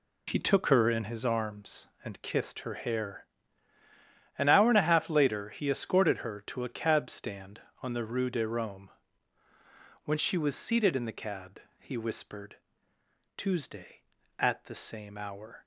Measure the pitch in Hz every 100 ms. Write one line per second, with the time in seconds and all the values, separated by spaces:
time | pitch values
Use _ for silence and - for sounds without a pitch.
0 | _ _ - - - 196 - 131 113 113
1 | 104 117 123 113 107 104 - - - _
2 | 117 104 - 139 - - 120 104 123 113
3 | 104 98 - _ _ _ _ _ _ -
4 | _ _ _ - 143 165 226 220 165 165
5 | - 151 135 107 101 - 143 135 - 185
6 | 175 123 120 104 - - 123 - 160 156
7 | 131 - 113 101 95 104 - _ 127 120
8 | 110 123 127 117 110 117 110 95 98 _
9 | _ _ _ _ _ _ _ - - -
10 | - 151 - 180 147 131 - 233 208 131
11 | 117 - 107 98 92 95 - _ - 123
12 | 113 107 - 104 101 - _ _ _ _
13 | _ _ _ - 196 180 - 95 90 -
14 | _ _ _ - 127 120 - 117 - 110
15 | 104 104 104 101 110 -